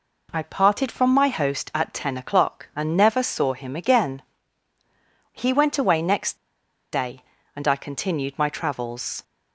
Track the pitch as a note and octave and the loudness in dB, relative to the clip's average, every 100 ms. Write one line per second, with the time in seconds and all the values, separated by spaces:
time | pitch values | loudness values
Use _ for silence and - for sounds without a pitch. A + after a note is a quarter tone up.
0 | _ _ _ D#3+ D#3 - G3 G#3 C4 - | _ _ _ -6 -6 2 2 4 -4 2
1 | B3+ C4 C#4+ G#3 C#3 C#3 - D3+ D#3+ - | 2 4 2 2 -2 -2 -6 -4 -4 -4
2 | C#3+ C3 - G3 D#3+ _ - D3 D#3 E3+ | -4 -6 2 2 2 _ -12 -6 -2 4
3 | G#3+ B3+ B3 - C#3 B2+ C3 D3 F3+ B3 | 4 2 -4 -2 -2 -2 -8 -4 2 2
4 | D3+ C3+ _ _ _ _ _ _ _ _ | 2 -6 _ _ _ _ _ _ _ _
5 | _ _ _ - B3 B3+ D4 D4 A3 D#3+ | _ _ _ -4 0 2 2 2 2 2
6 | E3+ G3 - - _ _ _ _ _ C#3+ | 2 0 -2 -10 _ _ _ _ _ -4
7 | B2+ C3 _ _ _ - D3 C#3 - C#3 | -4 -10 _ _ _ -4 -2 -2 -4 -6
8 | G3 D#3+ C3+ - D3 - D#3+ C3+ A#2+ A#2+ | -2 -2 -4 -2 -2 -2 -4 -4 -6 -6
9 | - - _ _ _ | -8 -10 _ _ _